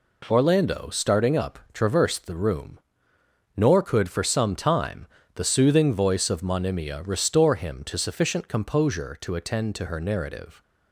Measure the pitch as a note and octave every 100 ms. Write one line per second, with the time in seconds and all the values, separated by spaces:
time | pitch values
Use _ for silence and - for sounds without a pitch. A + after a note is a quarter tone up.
0 | _ _ - A2+ D3 F#3+ C#3 D2 D2 -
1 | - G#2 A#2 D3+ C#2+ - - - G#2+ D#3
2 | A#2+ - - E2+ G#2+ D#2+ G#1+ - _ _
3 | _ _ _ _ _ - A2+ F#3+ F#3 A#2
4 | F#2 - - C#3 A2 F2+ - D#3+ C#2 -
5 | - _ _ - - - C3 D3+ D3+ G2
6 | G2 F#2+ - F2+ F#2 F#2 F#2+ F#2 D2 C#2+
7 | F#2+ F#2+ - D#3+ D#3+ A2+ E2 C#2+ D#2 F2
8 | - - E3+ F3 - A2+ G2+ D3+ D#3 E2+
9 | C2+ C#2 - E2+ - A2 A2 - E2+ E2
10 | E2+ G#2 C#2+ - G1+ - _ _ _